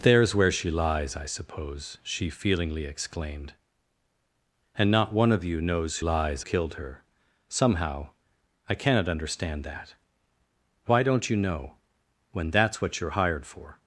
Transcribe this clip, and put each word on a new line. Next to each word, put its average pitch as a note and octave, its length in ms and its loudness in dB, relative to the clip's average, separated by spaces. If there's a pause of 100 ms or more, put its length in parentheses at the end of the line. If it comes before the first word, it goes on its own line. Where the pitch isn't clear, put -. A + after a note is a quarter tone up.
"There's A#2+ 300 8
where F#2+ 180 6
she F2+ 200 -2
lies, D#2 440 -2
I D2+ 100 -10
suppose," D2 760 -12
she - 260 -6
feelingly D#2+ 560 -2
exclaimed. D2 680 -10 (1200)
"And G2+ 140 4
not A2 240 2
one A2+ 180 4
of G2 120 2
you E2+ 180 -4
knows E2 380 -2
lies D#2 440 0
killed E2+ 360 -4
her. C2+ 280 -14 (440)
Somehow, E2 600 0 (580)
I G#2+ 60 0
cannot A2 340 2
understand D#2 560 -4
that. C#2+ 320 -12 (880)
Why A#2+ 180 6
don't C3 260 2
you A2+ 60 2
know F2 420 -2 (540)
when E2 180 -4
that's G#2+ 340 2
what - 180 -4
you're E2 120 -4
hired F2 340 0
for?" - 300 -16 (100)